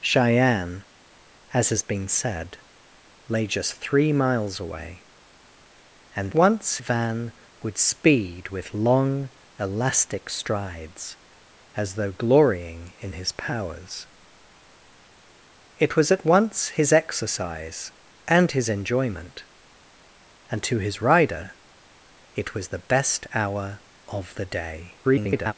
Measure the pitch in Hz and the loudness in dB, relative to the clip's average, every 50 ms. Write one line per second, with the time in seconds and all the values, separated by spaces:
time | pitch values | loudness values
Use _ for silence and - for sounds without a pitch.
0 | - - - 135 123 117 117 120 127 131 117 98 90 87 87 95 - - - - | -2 2 2 4 4 6 6 6 6 4 4 2 -2 -4 -8 -10 -12 -16 -20 -20
1 | - - - - - - - - - - - 127 113 - 117 104 - - 110 98 | -20 -20 -20 -20 -20 -20 -20 -20 -18 -2 -2 0 0 2 0 -2 -2 -4 -4 -4
2 | 98 95 - - - 123 98 82 85 90 - - - - - - - - - - | -2 -2 -4 -2 -2 -4 -4 -6 -8 -10 -12 -20 -20 -20 -20 -20 -20 -20 -20 -20
3 | _ - - _ - - 110 113 110 98 - 101 - - - - - - 139 139 | _ -20 -20 _ -8 -4 -2 -2 -2 -2 -2 -4 -4 -4 -6 -8 -6 2 2 4
4 | 151 156 147 143 135 127 127 117 107 101 92 - 92 82 82 80 82 82 85 87 | 4 4 2 2 2 2 2 0 -2 -4 -6 -8 -8 -8 -8 -10 -10 -12 -14 -16
5 | - - - - - - - - - - - - - - - - _ - _ - | -20 -20 -20 -20 -20 -20 -20 -20 -20 -20 -20 -20 -20 -20 -20 -20 _ -20 _ -20
6 | _ - - 101 98 98 90 156 175 196 226 214 - - - - 120 - 120 117 | _ -10 -8 -6 -6 0 4 4 6 6 4 2 -2 -6 -6 -6 -2 -2 0 0
7 | 117 117 113 113 120 117 - - - - _ - - 113 101 - - - - - | 0 -2 -2 -4 -6 -8 -10 -16 -20 -20 _ -8 -8 -6 -2 -2 -2 -2 -2 4
8 | - 165 147 120 101 90 87 92 - - 95 92 90 - - 107 107 120 127 131 | 4 6 6 6 2 -4 -8 -12 -12 -8 -8 -8 -8 -6 -4 0 4 4 4 4
9 | 135 135 139 139 139 131 - - - - - - 104 95 98 107 123 131 123 - | 4 2 0 -2 -4 -8 -12 -20 -20 -20 -8 -6 -6 -4 -2 0 0 0 0 0
10 | - - - 98 - - - - - - 110 101 101 92 87 82 80 78 80 - | -2 -2 -6 -10 -8 -8 -10 -8 -4 -2 -2 -2 -4 -8 -10 -10 -12 -14 -14 -16
11 | - - - - - - - - - _ - - - - - - 104 98 95 110 | -16 -16 -16 -18 -20 -20 -20 -20 -20 _ -20 -20 -20 -10 -6 -4 -4 -4 -2 -4
12 | 104 101 92 - 117 113 127 151 156 127 98 87 87 82 82 82 85 90 - - | -4 -4 -4 -2 2 4 6 6 6 6 2 0 -6 -10 -12 -14 -14 -16 -16 -12
13 | - 98 87 90 92 - - - - - 120 117 101 85 80 80 90 92 - - | -12 -10 -10 -6 -8 -8 -8 -6 -6 -6 -4 -4 -4 -6 -8 -10 -14 -14 -14 -14
14 | - - - - - - - - - - - - - - - - - - - - | -16 -18 -20 -20 -20 -20 -20 -20 -20 -20 -20 -20 -20 -20 -20 -20 -20 -20 -20 -20
15 | - - - - _ - - - - - - - - - - - 156 143 - 160 | -20 -20 -20 -20 _ -20 -20 -20 -20 -20 -20 -20 -20 -20 0 0 0 2 4 2
16 | 151 - 190 185 - 156 170 196 220 214 - - - - - - 151 143 - 160 | 4 4 2 2 4 6 6 6 6 2 -2 -6 -6 -4 0 0 4 6 6 4
17 | - - - - 113 107 - - 95 87 82 80 80 82 - - - - - - | 4 2 -6 -4 -4 -4 -4 -4 -4 -6 -6 -8 -8 -10 -10 -12 -14 -14 -16 -20
18 | - - - - - - 170 175 180 165 - 135 120 110 104 101 98 - 120 127 | -20 -20 -20 -16 0 4 4 4 4 4 2 0 0 0 -2 -2 0 0 0 0
19 | 135 120 95 85 82 85 - - - - - - - - - - - - - - | 0 0 -4 -6 -10 -14 -16 -20 -20 -20 -20 -20 -20 -20 -20 -20 -20 -20 -20 -20
20 | - _ _ - - _ - _ - - 113 104 - - - 110 92 104 98 - | -20 _ _ -20 -20 _ -20 _ -10 -8 -6 -6 -2 -2 -2 0 0 -2 -4 0
21 | 104 127 156 175 165 - - 80 82 - - - - - - _ - - - - | 4 4 6 6 6 2 0 -8 -10 -14 -16 -20 -20 -20 -20 _ -20 -20 -20 -20
22 | - - - - - _ - - 101 - - 107 92 - - 85 - _ 127 135 | -20 -20 -20 -20 -20 _ -8 -6 -6 -4 -6 -8 -8 -6 -10 -12 -2 _ 2 2
23 | 135 - - - - - - 113 107 101 101 101 98 98 101 104 - - _ - | 2 0 -4 -4 -6 -4 -2 -2 -2 0 -2 -4 -4 -6 -8 -12 -16 -20 _ -20
24 | _ - - 101 90 - - - 101 92 - 90 82 82 80 80 87 87 - - | _ -8 -8 -8 -8 -8 -10 -10 -8 -6 -6 -6 -6 -6 -10 -12 -14 -16 -20 -2
25 | - 135 135 139 104 104 95 120 - 110 104 | 2 2 2 2 2 0 -2 -2 -2 -4 -4